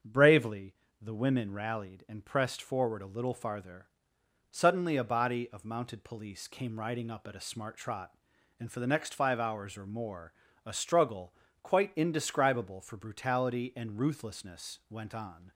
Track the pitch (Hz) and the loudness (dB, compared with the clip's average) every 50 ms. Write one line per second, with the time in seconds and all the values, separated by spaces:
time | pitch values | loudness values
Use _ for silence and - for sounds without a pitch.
0 | - 110 110 131 143 151 160 147 117 113 107 98 98 95 _ _ _ _ _ _ | -18 -2 8 10 12 12 12 10 8 2 -6 -8 -10 -12 _ _ _ _ _ _
1 | 107 113 110 104 123 135 135 123 110 98 98 101 104 110 113 110 101 92 95 92 | -10 -8 -4 0 2 2 2 2 0 -2 -6 -6 -4 -4 -4 -4 -6 -10 -14 -18
2 | - - 110 107 - - - 143 131 120 - - - - 139 131 127 117 110 104 | -16 -14 -14 -14 -12 -2 2 2 2 2 -2 -10 -8 -4 0 0 0 0 0 -6
3 | 98 98 95 117 120 127 120 - - 113 104 104 92 92 90 92 - _ _ _ | -8 -8 -6 -4 -4 -4 -4 -4 -6 -6 -6 -6 -8 -12 -18 -18 -20 _ _ _
4 | _ _ _ _ _ _ _ _ _ _ - - - 175 180 185 175 170 156 135 | _ _ _ _ _ _ _ _ _ _ -4 4 4 4 4 4 0 0 0 0
5 | 117 104 120 117 120 123 123 120 120 117 - 104 - 110 113 117 123 - 120 104 | 0 2 2 2 2 2 0 -2 -4 -6 -10 -14 -10 -8 -6 -6 -6 -6 -10 -16
6 | _ - 120 107 107 104 95 - - - - - 131 120 110 110 107 113 123 120 | _ -14 -12 -10 -10 -12 -12 -12 -14 -16 -10 -8 -8 -6 -6 -4 -4 -4 -4 -4
7 | 117 117 113 113 _ - 101 123 - - - 113 107 110 - - - 127 113 98 | -4 -6 -8 -10 _ -14 -12 -12 -12 -10 -8 -8 -8 -8 -10 -8 -6 -6 -6 -6
8 | 92 - _ _ _ _ _ _ _ _ _ _ 120 113 - 127 120 127 143 156 | -8 -12 _ _ _ _ _ _ _ _ _ _ -12 -8 -6 -4 0 2 2 0
9 | - - - - 139 135 127 117 117 113 110 104 101 98 - 101 98 98 104 117 | 0 -6 -2 0 2 2 4 2 0 -2 -2 -4 -8 -10 -10 -12 -10 -8 -6 -6
10 | 117 110 95 87 82 82 _ _ _ _ _ _ _ 110 107 - - - 170 170 | -6 -6 -8 -10 -12 -16 _ _ _ _ _ _ _ -8 -6 -6 0 4 6 6
11 | 156 113 110 92 90 90 _ _ _ _ _ _ - - - 185 202 202 - - | 6 4 0 -10 -12 -14 _ _ _ _ _ _ -2 2 4 4 4 2 0 0
12 | 160 175 151 151 - - - 151 135 135 131 120 107 92 95 95 - - 117 98 | 0 2 2 0 -2 0 2 4 6 6 4 2 -2 -6 -12 -14 -12 -12 -12 -10
13 | - 110 107 - - 135 127 127 127 127 123 123 120 123 - 120 117 113 104 107 | -10 -12 -12 -4 0 0 2 2 2 2 0 -2 -4 -4 -6 -8 -8 -6 -2 0
14 | 131 156 147 - - 107 95 - - 95 87 - - - - - _ _ 107 113 | 0 0 0 -2 -10 -10 -10 -12 -14 -14 -14 -14 -14 -14 -14 -16 _ _ -12 -10
15 | 110 104 - 113 110 95 82 82 90 95 _ | -10 -8 -8 -10 -10 -10 -14 -18 -20 -20 _